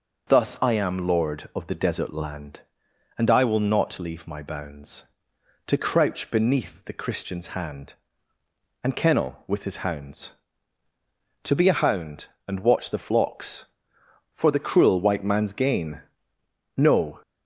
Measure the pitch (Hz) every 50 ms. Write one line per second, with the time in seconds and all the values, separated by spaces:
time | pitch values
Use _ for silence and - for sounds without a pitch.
0 | _ _ _ _ _ _ 139 127 113 - - - 131 123 113 107 101 92 92 92
1 | 90 90 90 85 80 76 76 73 - - _ - 87 - 92 - - 87 82 -
2 | 80 - 73 78 76 76 73 73 73 71 - - - _ _ _ _ _ _ _
3 | _ _ _ - 117 107 117 127 131 120 107 107 104 101 107 107 - - - -
4 | 87 85 82 82 - 82 78 76 73 - 78 73 73 73 73 73 71 - - -
5 | - _ _ _ _ _ _ _ _ _ _ _ _ - - 143 - - - 170
6 | 156 120 - - - - - 110 110 120 135 135 113 - - - _ - - -
7 | - - - - - - 90 87 85 - - 92 87 78 71 69 71 - - _
8 | _ _ _ _ _ _ _ _ _ _ _ _ _ _ _ _ - 131 135 -
9 | - 165 151 113 71 64 - - _ - 98 - - 101 - - - 92 82 73
10 | 71 69 69 - - - - _ _ _ _ _ _ _ _ _ _ _ _ _
11 | _ _ _ _ _ _ _ _ _ - 143 143 180 185 160 - 160 135 110 92
12 | 82 76 76 - - - _ _ _ - 98 92 98 117 123 - - - - 101
13 | - - 110 117 95 - - - - - - - - _ _ _ _ _ _ _
14 | _ _ _ _ _ _ _ - - 156 135 143 - - - 185 151 110 95 90
15 | 87 104 104 101 92 101 101 107 107 98 - - 127 139 131 98 82 78 76 -
16 | - _ _ _ _ _ _ _ _ _ _ _ _ _ _ - 143 156 131 95
17 | 80 76 73 - _ _ _ _ _